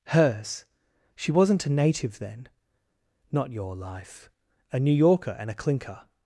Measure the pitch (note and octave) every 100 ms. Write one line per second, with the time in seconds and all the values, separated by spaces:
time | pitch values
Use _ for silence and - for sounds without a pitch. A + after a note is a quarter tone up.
0 | - D#3+ D3+ G#2 G#2+ - _ _ _ _
1 | _ - - D#3 F#3+ G3 C#3+ C#3+ D3+ D#3
2 | A#2 - G2+ A2 C3 _ _ _ _ _
3 | _ _ _ D3 C3 A2+ F#2+ F#2 F#2+ F#2
4 | F2+ - - _ _ _ _ B2+ C#3+ D3
5 | D#3+ F3+ - F#2 G#2+ G#2 - C#3 - -
6 | _ _